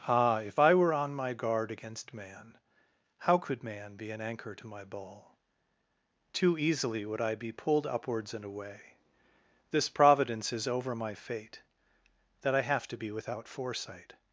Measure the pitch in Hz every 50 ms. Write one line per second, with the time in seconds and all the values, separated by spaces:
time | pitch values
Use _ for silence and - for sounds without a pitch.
0 | - - 120 120 120 120 113 110 110 101 - 151 147 156 180 185 175 170 156 143
1 | 143 143 143 139 131 127 123 110 123 113 113 113 110 107 113 110 - 113 110 -
2 | - - - 110 98 95 98 104 110 113 - _ _ _ _ _ _ _ _ _
3 | _ _ _ _ - - 175 175 180 - 135 123 - 113 104 104 104 104 101 101
4 | 110 107 107 107 110 113 117 110 - 113 101 - - 107 104 104 98 98 98 101
5 | 98 92 98 104 - - _ _ _ _ _ _ _ _ _ _ _ _ _ _
6 | _ _ _ _ _ _ - - 185 180 170 156 147 160 160 - - 123 110 110
7 | 101 107 107 110 117 110 110 107 117 113 110 - - 160 151 151 143 143 127 120
8 | - 131 120 113 107 - - 107 104 101 101 101 101 101 101 104 - - _ _
9 | _ _ _ _ _ _ _ _ _ _ _ _ _ _ - 151 143 - _ -
10 | 147 143 143 139 135 120 113 110 107 - 123 113 104 131 123 127 123 131 120 113
11 | 113 110 104 - - - 120 110 107 110 - - _ _ _ _ _ _ _ _
12 | _ _ _ _ _ _ _ _ - 139 131 135 127 135 143 127 - - 123 104
13 | 110 107 104 110 - - 117 107 117 - - - 127 127 113 - - - 101 90
14 | - - - _ _ _